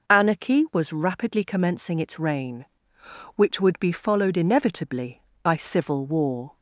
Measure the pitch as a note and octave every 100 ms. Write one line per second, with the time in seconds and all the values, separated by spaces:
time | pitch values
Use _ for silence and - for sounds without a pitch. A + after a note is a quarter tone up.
0 | _ G3+ G#3 G3+ - C4+ D#4 F3 D#3 D#3
1 | F3+ F3+ A3+ G#3+ G3 F#3+ F3 G#3 - E3
2 | - - D#3 C#3+ C3 A#2+ - _ _ _
3 | - - - - G#3 - F#3+ F3 F3+ E3+
4 | - G3+ G3 F3+ E3+ C4 B3 - - B2+
5 | B2 - _ _ E3+ D#3+ - F3+ D3+ C#3
6 | C3+ D#3+ C#3+ B2 C3 _